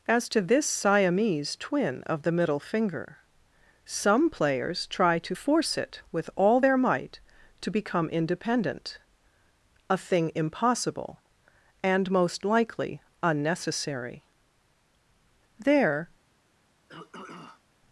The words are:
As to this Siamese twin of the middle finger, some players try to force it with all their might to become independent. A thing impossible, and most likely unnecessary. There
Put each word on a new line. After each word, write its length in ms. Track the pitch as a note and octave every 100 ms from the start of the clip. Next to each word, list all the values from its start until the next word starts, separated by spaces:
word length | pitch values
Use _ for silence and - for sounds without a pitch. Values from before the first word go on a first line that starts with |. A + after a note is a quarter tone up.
| -
As 200 | A#3 -
to 120 | A3+
this 240 | F3 C4
Siamese 880 | D4 - G3+ G3+ F#3 F3+ A3+ D3+ D3
twin 480 | - - D4 F#3 B2+
of 200 | - D#3
the 80 | E3+
middle 280 | E3+ E3 C#3+
finger, 580 | - A3 A3 D3 - - _ _ _ _ _ _
some 440 | - - G#3 A3 E4
players 580 | - D3 C3 B2+ F3+ -
try 320 | - F3+ E3+
to 160 | -
force 460 | F3+ - D#4+ - -
it 240 | - - _
with 180 | E3 -
all 260 | - G3 B3
their 200 | C4+ C4
might 420 | B3 C#3 D3 - _ - - _
to 100 | -
become 400 | G3+ G3+ F3+ D#3+
independent. 880 | E3 D#3+ F3 A3+ B3 E3 - - - _ _ _ _ _ _ _ _ _
A 80 | F#3+
thing 340 | - F3+ D#3+
impossible, 840 | D#3+ D#3 - A#3 A#3+ E3+ - - - _ _ _ _ _ _
and 280 | F#3+ F#3+ F#3
most 340 | F#3 F3 -
likely 580 | G3 A3+ A#3 - C#3 - _ _
unnecessary. 1000 | F3 D3+ D3 E3+ - - - C3+ A#2+ D3 _ _ _ _ _ _ _ _ _ _ _ _ _ _
There 520 | C4 D4 F#3+ D3 E3+ _ _ _ _ _ _ _ _ E3 - - - F3+ D#3 - _ _ _